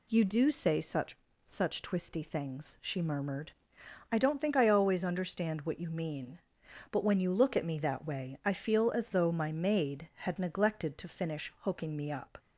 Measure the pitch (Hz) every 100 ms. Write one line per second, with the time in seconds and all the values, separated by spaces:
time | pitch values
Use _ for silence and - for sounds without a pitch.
0 | _ 220 196 220 277 - 170 156 - 165
1 | - - _ _ - - 180 - - -
2 | - 165 156 156 139 131 - - - 185
3 | 160 143 143 139 156 _ _ - - -
4 | - 226 262 294 302 277 220 208 196 185
5 | 180 175 185 - 165 156 151 - 170 165
6 | 165 143 127 170 _ _ - - - 156
7 | 202 196 185 185 269 - 170 156 147 131
8 | 151 135 131 135 196 190 - 214 226 233
9 | 214 185 170 170 156 156 185 214 143 143
10 | 160 - - 175 185 190 214 214 151 -
11 | 175 - 170 151 - _ - 180 156 151
12 | 147 143 - - _